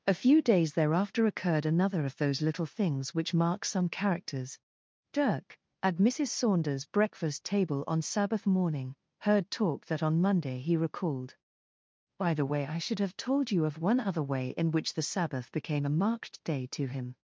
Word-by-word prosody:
A 195 - +5
few 265 - +6
days 175 - +4
thereafter 180 +8 +2
occurred 175 -7 0
another 170 +1 +2
of 135 - -6
those 140 -2 0
little 155 +2 0
things 155 - -2
which 165 +1 -1
mark 170 +4 +2
some 185 -3 +1
characters. 170 -8 -3 0.5
Dirk, 290 -1 -1 0.2
at 190 -2 +1
Missus 250 +6 +3
Saunders' 155 - +1
breakfast 180 -8 -1
table 175 -8 0
on 160 0 0
Sabbath 205 +5 -1
morning, 160 -9 +1 0.2
heard 205 -3 +2
talk 185 -11 -1
that 160 -1 -3
on 160 +1 +2
Monday 175 -9 +1
he 165 +7 0
recalled. 160 -5 -3 0.8
By 175 -3 +1
the 145 -3 0
way, 145 0 -1
I 155 +4 -4
should 220 +5 -3
have 195 -2 -1
told 265 +1 0
you 175 -5 +3
of 155 0 -3
one 200 +10 +3
other 190 -10 -1
way 130 -2 -3
in 165 -1 +1
which 160 0 -1
the 160 - -2
Sabbath 150 - -3
became 150 -2 -2
a 145 +1 0
marked 220 +7 -1
day 140 -6 -2
to 140 +1 -4
him. 125 -1 -7
165 Hz, 180 wpm, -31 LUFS, 150-195 Hz, 0.8 s, few